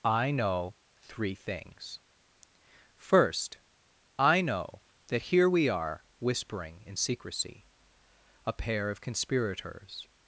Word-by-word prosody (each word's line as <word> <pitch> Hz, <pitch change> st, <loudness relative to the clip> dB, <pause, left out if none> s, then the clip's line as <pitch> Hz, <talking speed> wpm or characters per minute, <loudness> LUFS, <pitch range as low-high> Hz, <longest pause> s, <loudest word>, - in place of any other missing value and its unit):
"I 115 Hz, +5 st, +3 dB
know 95 Hz, -9 st, -1 dB, 0.2 s
three 100 Hz, -3 st, -6 dB
things. -, -, -9 dB, 1.0 s
First, -, -, +4 dB, 0.6 s
I 175 Hz, +4 st, +7 dB
know 160 Hz, -9 st, -3 dB, 0.3 s
that 120 Hz, -1 st, -1 dB
here 180 Hz, 0 st, +6 dB
we 170 Hz, -5 st, +5 dB
are 95 Hz, -10 st, -2 dB, 0.2 s
whispering 105 Hz, -9 st, -4 dB
in 100 Hz, -1 st, -13 dB
secrecy, 120 Hz, +6 st, -2 dB, 0.8 s
a -, -, 0 dB
pair 105 Hz, -2 st, -2 dB
of 100 Hz, -, -8 dB
conspirators." 115 Hz, -4 st, -3 dB
115 Hz, 105 wpm, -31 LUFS, 100-130 Hz, 1.0 s, I